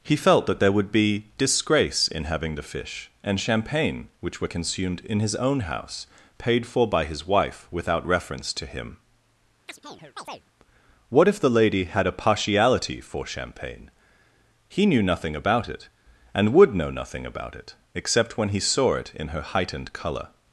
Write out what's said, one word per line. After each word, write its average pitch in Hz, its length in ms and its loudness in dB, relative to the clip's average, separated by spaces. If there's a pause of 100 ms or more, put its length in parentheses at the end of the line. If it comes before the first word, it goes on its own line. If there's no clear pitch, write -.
He 147 120 2
felt 156 320 4
that 95 120 0
there 101 120 6
would 98 200 0
be 107 460 2
disgrace 135 680 0
in 80 160 -6
having 78 320 -4
the 73 80 -10
fish - 480 -12 (120)
and 98 160 -2
champagne, 110 680 -2 (100)
which - 220 -8
were 87 60 -2
consumed 87 600 -4
in 107 140 -2
his 107 160 0
own 135 260 0
house, 71 460 -8 (320)
paid 120 260 0
for 120 220 0
by 85 180 0
his 78 220 -8
wife 90 440 0
without 85 360 -2
reference 82 480 -4
to - 120 -10
him. 60 320 -12 (2000)
What 165 180 8
if 202 120 0
the 139 100 4
lady 104 340 6
had 92 220 0
a 87 60 0
partiality 104 880 2
for - 260 -10
champagne? - 640 -12 (760)
He 202 200 0
knew 131 160 4
nothing 82 340 0
about 104 320 0
it, - 200 -12 (460)
and 104 180 2
would 165 220 8
know 76 160 -2
nothing 64 360 -10
about 58 280 -10
it, - 200 -18 (200)
except - 420 0
when 104 140 0
he 98 100 0
saw 113 340 2
it 62 200 -6
in 76 140 -8
her 76 140 -6
heightened 90 500 -6
color. - 360 -8 (240)